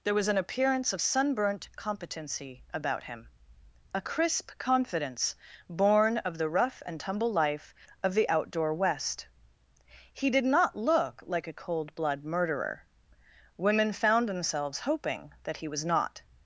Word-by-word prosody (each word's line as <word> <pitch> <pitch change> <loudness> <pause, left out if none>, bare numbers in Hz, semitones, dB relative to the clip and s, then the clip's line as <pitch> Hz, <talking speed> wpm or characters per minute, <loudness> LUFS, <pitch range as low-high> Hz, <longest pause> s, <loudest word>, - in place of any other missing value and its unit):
There 205 0 +1
was 210 -1 +2
an 210 -1 +3
appearance 260 +7 +1
of - - -3
sunburnt 250 -7 +1
competency 155 -10 -6
about - - -2
him, - - -11 0.6
a 195 - -1
crisp 325 - 0
confidence 170 - +1 0.3
born 210 +5 +5
of 180 -7 -4
the 160 -1 +1
rough 245 +10 +1
and 165 -2 -7
tumble 205 +8 -1
life 155 -5 0 0.3
of 190 0 0
the 220 - +4
outdoor 160 0 +1
West. 185 +4 -1 0.8
He 275 -1 0
did 270 +1 +4
not 295 +8 +4
look 320 +10 +1
like 175 -2 -2
a 160 - -9
cold 160 -5 -5
blood 145 -3 -2
murderer. 165 +1 -2 0.7
Women 215 +3 +3
found 225 +3 +4
themselves 150 -7 -2
hoping 290 - -3
that 155 - -5
he 160 - -7
was 150 +1 -3
not. 170 0 0
195 Hz, 145 wpm, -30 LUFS, 160-230 Hz, 0.8 s, born